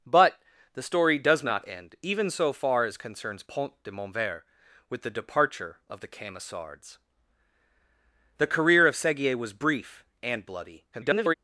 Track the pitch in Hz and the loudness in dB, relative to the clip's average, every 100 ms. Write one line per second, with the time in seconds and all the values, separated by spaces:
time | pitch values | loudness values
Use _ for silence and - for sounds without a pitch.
0 | 127 165 185 - _ _ _ - - 175 | 6 6 6 4 _ _ _ -14 -2 2
1 | 165 147 131 156 131 101 - 90 87 - | 2 4 2 2 0 -4 -6 -16 -18 -12
2 | 180 202 196 - 156 131 139 123 113 - | -6 -4 -4 -2 -2 -2 0 0 0 -4
3 | 117 104 110 98 - - 139 _ - 101 | -14 -10 -12 -12 -10 -8 -8 _ -14 -12
4 | 98 101 107 85 _ _ _ _ _ 127 | -8 -6 -6 -6 _ _ _ _ _ -8
5 | 120 107 - 147 143 - 87 - _ 101 | -6 -8 -2 2 2 0 -12 -14 _ -16
6 | 104 - 104 90 - 92 78 73 - - | -16 -14 -14 -12 -12 -10 -12 -16 -20 -20
7 | _ _ _ _ _ _ _ _ _ _ | _ _ _ _ _ _ _ _ _ _
8 | _ _ _ _ 151 165 160 175 160 - | _ _ _ _ 0 2 4 6 6 4
9 | 165 143 135 123 113 101 151 139 - - | -2 0 0 -2 -6 -2 -2 -2 -6 -20
10 | _ _ 120 117 92 90 85 82 _ 117 | _ _ -6 -6 -6 -12 -12 -18 _ -6
11 | 117 202 190 160 | 0 2 2 0